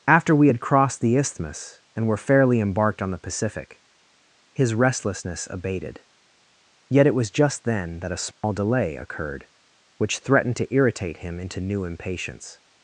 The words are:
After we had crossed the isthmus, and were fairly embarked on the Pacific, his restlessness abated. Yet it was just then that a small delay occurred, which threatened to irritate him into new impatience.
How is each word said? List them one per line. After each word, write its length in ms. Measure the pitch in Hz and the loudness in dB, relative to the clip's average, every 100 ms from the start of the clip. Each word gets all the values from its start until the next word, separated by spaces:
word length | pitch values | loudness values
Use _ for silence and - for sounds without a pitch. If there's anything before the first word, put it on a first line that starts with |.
| - | 6
After 280 | 165 - | 4 6
we 120 | 151 147 | 6 6
had 160 | 123 | 4
crossed 400 | - 139 135 - | 2 2 2 0
the 160 | 120 127 | 0 2
isthmus, 640 | 139 - 78 78 - - _ | 0 -6 -10 -10 -18 -20 _
and 140 | - 113 | -4 -2
were 100 | 104 | -2
fairly 440 | - 139 131 120 | 2 4 6 4
embarked 400 | 101 95 107 - | 0 2 0 0
on 80 | 95 | -6
the 80 | 92 | -6
Pacific, 640 | - - 110 - 67 - _ _ _ _ _ _ _ | -8 -6 -6 -6 -14 -20 _ _ _ _ _ _ _
his 200 | - 123 | -2 0
restlessness 760 | 110 127 127 104 95 92 82 - | 2 2 0 -6 -6 -8 -10 -10
abated. 520 | 90 95 92 78 - _ _ _ _ _ _ _ _ _ | -8 -6 -6 -8 -14 _ _ _ _ _ _ _ _ _
Yet 180 | 135 139 | 4 4
it 80 | |
was 160 | 120 113 | 4 -2
just 360 | - 147 - 117 | 0 0 0 -2
then 340 | 110 85 85 | -2 -4 -8
that 120 | 90 | -6
a 60 | 87 | -6
small 360 | - _ 110 | -8 _ -4
delay 420 | 101 101 127 90 67 | -2 0 0 -2 -6
occurred, 520 | - - 78 69 - _ _ _ _ _ | -12 -8 -8 -8 -14 _ _ _ _ _
which 220 | 107 - | -4 -4
threatened 360 | - 131 123 117 | 2 2 2 -4
to 180 | 107 | 0
irritate 440 | 131 127 - 92 - | 2 2 0 -8 -8
him 220 | 90 85 | -10 -8
into 200 | 92 - | -8 -8
new 240 | 95 101 | -4 -4
impatience. 760 | 90 85 92 90 - 60 - - _ _ | -6 -8 -8 -8 -10 -14 -20 -20 _ _